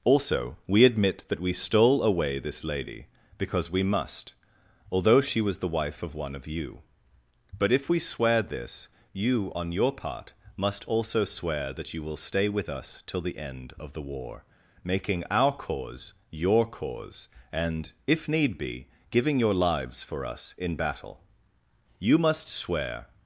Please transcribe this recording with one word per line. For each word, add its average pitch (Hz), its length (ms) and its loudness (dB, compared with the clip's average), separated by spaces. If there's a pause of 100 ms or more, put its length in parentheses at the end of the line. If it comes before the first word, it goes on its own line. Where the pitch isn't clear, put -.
Also 71 540 4 (100)
we 107 180 8
admit 107 420 4
that 101 120 -2
we 90 140 0
stole 117 500 4
away 78 360 2
this 69 240 -6
lady 64 440 -6 (300)
because 90 340 -2
we 92 120 2
must, 98 500 -2 (580)
although 107 300 6
she 117 200 -2
was 101 180 0
the 95 80 -2
wife 78 360 -4
of 76 120 -8
one 71 200 -6
of 69 120 -12
you. 76 320 -6 (800)
But - 140 2
if 135 180 2
we 170 100 2
swear 113 420 2
this, 67 460 -6 (260)
you 104 420 0
on 85 160 -4
your 107 200 2
part 64 420 -10 (240)
must 101 280 0
also 110 400 2
swear 73 480 -2
that 78 200 -8
you 80 100 -4
will 76 140 -4
stay 98 320 0
with 104 200 -2
us - 360 -10
till 92 160 -4
the 85 160 -4
end 65 420 -10
of 71 140 -12
the 76 80 -8
war, 65 420 -8 (400)
making 90 460 0
our 127 220 4
cause 64 600 -6 (160)
your 95 360 4
cause 58 640 -8 (240)
and, 80 400 -2 (160)
if 160 220 2
need 147 280 0
be, 64 300 -8 (240)
giving 131 280 2
your 110 140 4
lives 80 480 0
for 69 240 -6
us - 320 -8
in 87 180 -2
battle. 71 460 -6 (760)
You 117 180 4
must 160 320 0
swear 62 640 -4 (140)